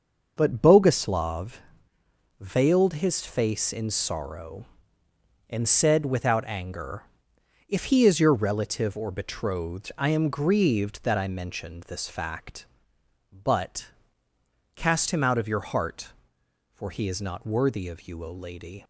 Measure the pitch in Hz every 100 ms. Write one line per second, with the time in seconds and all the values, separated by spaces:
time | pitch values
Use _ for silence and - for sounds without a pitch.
0 | _ _ _ - 151 127 156 196 190 -
1 | - 90 82 82 101 - - - _ _
2 | _ _ _ _ 95 131 143 180 190 151
3 | 185 175 - - 110 107 - 110 110 -
4 | - 82 71 80 82 - - _ _ _
5 | _ _ _ _ _ 113 117 - 156 156
6 | 147 127 127 113 110 101 90 85 69 -
7 | - _ _ _ _ _ _ 190 - 262
8 | 226 160 156 123 101 104 104 - 110 104
9 | 107 95 - - 107 90 85 92 - -
10 | 143 156 156 - 151 208 180 107 101 -
11 | 123 104 98 92 90 - 85 85 - -
12 | - - 80 80 - - - _ _ _
13 | _ _ _ 98 117 107 85 - - _
14 | _ _ _ _ _ _ _ - 165 165
15 | - 165 131 117 107 107 - 120 82 -
16 | - - _ _ _ _ _ _ 101 -
17 | 101 92 98 90 110 110 139 113 90 85
18 | - 85 82 90 90 87 85 98